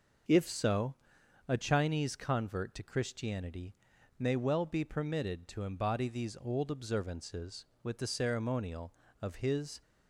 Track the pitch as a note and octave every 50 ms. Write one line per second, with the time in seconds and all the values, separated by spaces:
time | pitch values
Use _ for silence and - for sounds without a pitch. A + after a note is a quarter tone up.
0 | _ _ _ _ _ - D3+ F3 E3+ - - - - A2 G2+ G2+ A2+ C3 C#3 _
1 | _ _ - - _ _ _ - _ - C3 A#2+ - - D3+ C#3+ D3+ D#3 D#3 D3+
2 | D3 B2+ - - - - C3+ A#2 A2+ G2+ - F#2 F#2+ G#2+ _ - - - - C3+
3 | A#2+ - - - - A2 G#2 F#2+ F2+ F2 E2 F2+ F2 F#2 - _ _ _ _ _
4 | - _ _ - B2 B2 B2+ B2+ A#2+ C3 D3 E3 F3 D#3+ - D#3 D3+ - - D3+
5 | D3+ D3+ D#3+ D#3 C3 F#2+ F2+ E2 F2 - - G#2+ G2+ G2 F#2+ F2+ G#2 G#2 A2+ A#2
6 | B2+ B2 A2+ A#2+ A#2+ A2 G#2 - B2 A#2+ A#2+ C3+ C#3+ C#3 D3+ C3+ B2 A2 A2+ G#2+
7 | F2+ F#2 F2 E2 - - - F2 E2+ F#2 - - - _ _ _ - A#2+ A#2 -
8 | C3 - - - B2+ A#2+ A#2+ A2+ A2 A#2+ B2+ B2 G#2 F2 D#2+ E2 E2+ F2 _ _
9 | - - _ _ - G2 E2+ - B2 C3 C#3 C#3+ D3 D3 - - _ _ _ _
10 | _